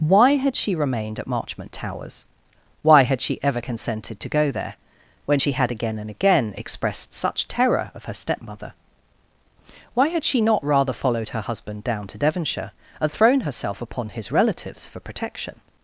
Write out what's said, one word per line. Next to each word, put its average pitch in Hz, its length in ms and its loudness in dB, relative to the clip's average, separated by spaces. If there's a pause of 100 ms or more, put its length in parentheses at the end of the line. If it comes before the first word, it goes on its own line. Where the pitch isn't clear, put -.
Why 208 360 6
had 262 180 0
she - 180 -2
remained 120 460 -2
at - 80 -6
Marchmont 113 440 -6
Towers? 95 540 -6 (560)
Why 151 220 8
had 123 180 0
she - 220 -2
ever 123 180 0
consented 113 640 -4
to - 80 -6
go 151 240 0
there, 98 240 -6 (480)
when 143 160 2
she 143 140 2
had 123 200 0
again 110 260 -4
and 107 120 -8
again 135 480 2
expressed - 560 -2
such - 340 2
terror 143 460 0
of - 100 -16
her 110 80 -6
stepmother? - 600 -4 (1200)
Why 277 140 4
had 339 180 -2
she 240 160 2
not 214 220 4
rather 139 280 2
followed 117 360 0
her 110 140 -4
husband 104 420 -6
down 104 240 -2
to 107 100 -12
Devonshire, 147 540 -2 (260)
and 156 140 -2
thrown 247 300 4
herself 135 380 -2
upon 117 280 -6
his 113 240 -6
relatives 190 520 0
for - 140 -10
protection? - 640 -8 (220)